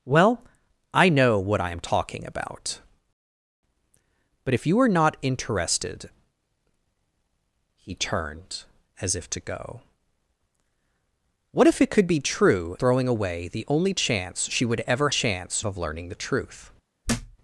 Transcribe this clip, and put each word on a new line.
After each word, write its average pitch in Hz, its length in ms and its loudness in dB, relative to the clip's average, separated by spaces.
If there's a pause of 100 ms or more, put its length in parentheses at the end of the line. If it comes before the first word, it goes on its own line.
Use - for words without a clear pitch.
Well, 180 380 4 (520)
I 170 140 6
know 131 280 6
what 98 240 0
I 87 80 -4
am 85 100 -10
talking - 460 -4
about. - 540 -10 (1600)
But 127 120 0
if - 100 -4
you 185 140 4
are 262 100 4
not 160 320 2
interested" 92 880 -4 (1700)
He - 160 -14
turned 80 720 -6 (360)
as 92 160 -4
if 85 160 -10
to - 80 -6
go. - 420 -12 (1700)
What 202 160 6
if 330 140 4
it 269 100 4
could 202 160 4
be 170 120 2
true, 92 580 2
throwing 127 340 2
away 90 400 -2
the 110 200 -8
only 175 260 0
chance 90 560 -4
she - 140 0
would 117 220 -2
ever 135 240 0
chance 92 560 -2
of 98 140 -4
learning 85 300 -6
the 87 140 -12
truth? - 500 -6 (720)